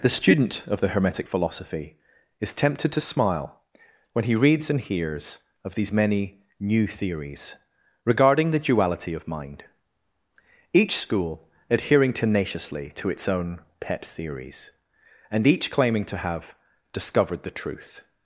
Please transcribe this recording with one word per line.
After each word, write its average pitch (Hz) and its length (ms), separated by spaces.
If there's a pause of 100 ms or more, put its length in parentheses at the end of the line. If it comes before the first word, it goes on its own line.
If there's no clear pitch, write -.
The 127 80
student - 560
of 101 160
the 98 80
Hermetic 95 400
Philosophy 85 720 (420)
is - 140
tempted 143 400
to 151 80
smile 92 640 (500)
when 113 120
he 113 100
reads 147 340
and 143 100
hears 82 600 (260)
of 98 100
these 101 160
many 104 520 (180)
"new 107 260
theories" 76 720 (480)
regarding 139 460
the 156 80
duality 92 560
of 80 120
mind, 73 380 (1120)
each 202 240
school 85 500 (220)
adhering 131 420
tenaciously 95 760
to - 180
its - 180
own 87 360 (180)
pet - 240
theories, 67 680 (600)
and 110 160
each 165 240
claiming 113 340
to 98 140
have 85 360 (380)
"discovered - 500
the - 140
truth." - 460 (240)